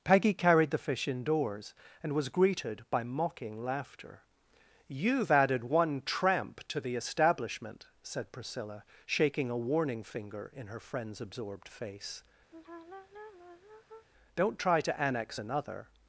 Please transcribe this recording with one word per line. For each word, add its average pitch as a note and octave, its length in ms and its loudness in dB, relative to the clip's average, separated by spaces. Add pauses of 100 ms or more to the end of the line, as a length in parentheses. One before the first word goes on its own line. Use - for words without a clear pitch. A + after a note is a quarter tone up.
Peggy F#3+ 300 6
carried D#3+ 380 6
the D#3+ 80 0
fish - 280 -2
indoors, B2 680 -2 (260)
and D3+ 120 -4
was C#3 160 0
greeted F3 600 2
by A#2+ 140 2
mocking A#2+ 600 -4
laughter. B2+ 600 -8 (640)
"You've F#3 420 0
added C3+ 340 6
one C#3+ 440 2
tramp - 640 0
to D3 120 -4
the B2 140 -4
establishment," A#2+ 880 0 (160)
said - 300 -8
Priscilla, G#2+ 520 -10 (220)
shaking C#3 460 0
a A#2+ 60 0
warning B2 460 0
finger G#2 520 -10
in B2+ 120 -10
her A2 120 -10
friend's A2 420 -6
absorbed G2+ 480 -8
face; - 540 -12 (2000)
"don't G#3 220 -2
try E3+ 240 2
to - 180 -4
annex B2 400 -2
another." A2 520 -6 (180)